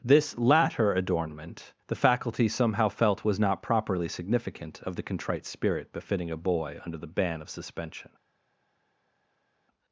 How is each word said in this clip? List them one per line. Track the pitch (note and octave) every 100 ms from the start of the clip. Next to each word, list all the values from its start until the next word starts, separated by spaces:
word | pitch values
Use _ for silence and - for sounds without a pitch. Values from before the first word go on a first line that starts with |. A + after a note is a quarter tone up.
This | A#2 D3 D3
latter | - A#2+ D#3 E3+ - G#2+
adornment | F#2+ F#2 E2+ E2 D2+ D#2+ G#2+ - _
the | -
faculty | A2 C3 B2 B2 - A2
somehow | - A#2 G#2 G#2+
felt | - A2 G2
was | G#2+ G2
not | G2+ F#2+
properly | - A2+ G#2 F#2 E2+
significant | - F2+ A#2 G2 - D#2+ -
of | -
the | F2+
contrite | - F#2 - E2+
spirit | - - G#2+ E2 -
befitting | - - F2+ E2+
a | D#2+
boy | F#2 E2+ D2+ D2
under | F2+ E2
the |
ban | D#2+ E2+ F2+ D#2+
of | D#2
suspension. | - - - E2 - - _ _ _ _ _ _ _ _ _ _ _ _ _ _ _ _ _ _